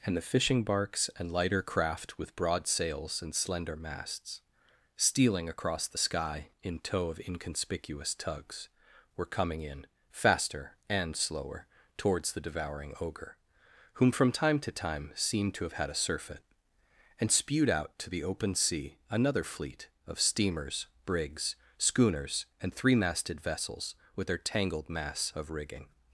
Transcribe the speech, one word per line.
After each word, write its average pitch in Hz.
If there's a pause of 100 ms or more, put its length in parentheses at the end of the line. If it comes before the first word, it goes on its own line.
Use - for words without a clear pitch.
And 90
the 82
fishing 127
barks 101
and 85
lighter 90
craft -
with -
broad 87
sails 78
and 78
slender 85
masts, - (560)
stealing 101
across 82
the -
sky 78 (160)
in 85
tow 90
of 80
inconspicuous 82
tugs, - (480)
were 87
coming 82
in, 73 (220)
faster - (120)
and 90
slower, 71 (300)
towards 90
the -
devouring 73
ogre, - (580)
whom 127
from 131
time 151
to 120
time 76
seemed 101
to 92
have 80
had 76
a 73
surfeit, - (760)
and 110
spewed 147
out 76
to -
the 85
open 95
sea 73 (120)
another 120
fleet - (160)
of -
steamers, 80 (220)
brigs, 78 (240)
schooners, 82 (160)
and 92
three 131
masted 90
vessels - (200)
with 95
their 87
tangled 87
mass 78
of 78
rigging. 73 (260)